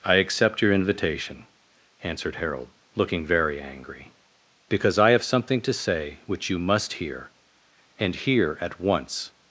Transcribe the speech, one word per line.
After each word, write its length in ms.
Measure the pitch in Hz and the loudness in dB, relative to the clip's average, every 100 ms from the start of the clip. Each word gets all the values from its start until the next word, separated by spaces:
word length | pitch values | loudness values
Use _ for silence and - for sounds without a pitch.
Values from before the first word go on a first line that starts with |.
"I 120 | 98 | 4
accept 460 | 95 95 - 110 - | 4 4 2 2 4
your 120 | 107 | 4
invitation," 720 | 98 95 98 85 73 - 67 - _ _ _ _ _ | 4 2 0 -2 -2 -8 -12 -20 _ _ _ _ _
answered 340 | 90 80 85 - | -8 -6 -8 -4
Harold, 320 | 82 67 64 _ _ | -6 -6 -10 _ _
looking 300 | 110 92 87 | -4 -2 -2
very 360 | 78 85 78 71 | 0 2 2 -2
angry, 500 | 69 67 65 67 - _ _ _ _ _ _ | -10 -14 -16 -18 -20 _ _ _ _ _ _
"because 280 | 104 107 95 | 0 2 6
I 140 | 107 | 6
have 120 | 120 | 6
something 380 | - 127 - 131 | 2 -2 0 -2
to 120 | 135 | -2
say 460 | 131 - 82 73 71 | -2 -2 -2 -4 -12
which 240 | - 92 - | -8 -6 -2
you 80 | 90 | -2
must 360 | 90 107 - | 2 0 0
hear, 380 | - 78 64 - _ _ _ _ _ _ - | -8 -8 -8 -14 _ _ _ _ _ _ -4
and 160 | 95 | -4
hear 420 | - - 127 82 - | -2 0 2 2 -2
at 180 | 87 - | -8 -2
once. 520 | 95 87 64 - - _ _ | 0 0 -2 -12 -12 _ _